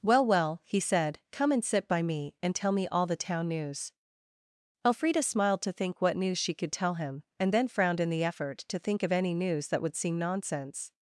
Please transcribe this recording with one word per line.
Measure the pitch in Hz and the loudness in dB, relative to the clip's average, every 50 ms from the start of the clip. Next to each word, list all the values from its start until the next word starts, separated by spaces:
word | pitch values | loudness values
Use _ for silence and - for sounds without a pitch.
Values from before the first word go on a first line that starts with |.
| - | 4
"Well, | 202 233 262 269 | 6 6 6 6
well," | 226 202 175 160 151 165 - _ | 6 4 4 4 0 -2 -6 _
he | _ - 196 | _ -2 0
said, | - - 202 175 160 151 147 - _ _ | 2 2 2 2 2 0 -2 -6 _ _
"come | - - 277 294 | -4 0 2 2
and | 285 247 - | 2 2 2
sit | - - 202 - | 2 0 0 0
by | _ 180 170 | _ 0 0
me | 170 165 160 151 143 143 _ _ | 0 0 -2 -2 -4 -8 _ _
and | - 180 180 | -4 -2 -2
tell | - - 196 | 0 0 0
me | 196 196 190 | 0 0 0
all | - - 175 180 | 0 0 0 0
the | 170 170 | 0 -2
town | - - - 175 165 170 | -4 -4 -4 -4 -2 -2
news." | 165 165 160 151 143 143 - - - _ _ _ _ _ _ _ _ _ _ _ _ _ _ _ _ _ _ _ | -2 -2 -4 -4 -6 -6 -8 -10 -12 _ _ _ _ _ _ _ _ _ _ _ _ _ _ _ _ _ _ _
Elfrida | 240 240 - - 320 330 339 | 0 2 2 0 2 2 2
smiled | - - - 214 202 202 196 185 | 0 0 0 2 2 2 2 0
to | - 202 | -2 -6
think | 180 - 190 185 180 _ | -4 -2 -4 -4 -2 _
what | 185 180 - | 0 0 2
news | 180 190 190 180 - | 2 0 0 0 -2
she | - - 160 | -2 -4 -4
could | - 175 156 | -4 -4 -6
tell | - - 190 175 175 | -4 -2 -2 -2 -2
him, | 165 160 139 135 139 - _ _ _ | -2 -6 -6 -8 -10 -14 _ _ _
and | 190 190 196 | 0 2 2
then | 226 262 | 2 0
frowned | 240 - - 190 180 175 170 | 0 2 2 2 2 2 2
in | 170 170 | 0 0
the | 165 160 165 | 0 0 0
effort | 165 - - 147 139 135 - - - | -2 -2 -4 -6 -6 -6 -10 -8 -6
to | - 180 | -6 -4
think | - 208 208 202 - | -2 -2 -2 0 0
of | 170 | 0
any | 180 180 185 180 170 | 0 0 0 0 0
news | 170 180 185 165 151 147 | 0 0 0 -2 -2 -2
that | - - 139 | -2 -2 -2
would | 160 160 - | -2 -2 -4
seem | - - 175 170 | -2 -2 -2 -2
nonsense. | 170 170 175 185 196 - - 160 143 135 135 - - - - _ _ _ _ | -2 -2 -2 -4 -4 -4 -4 -6 -6 -6 -8 -10 -12 -14 -14 _ _ _ _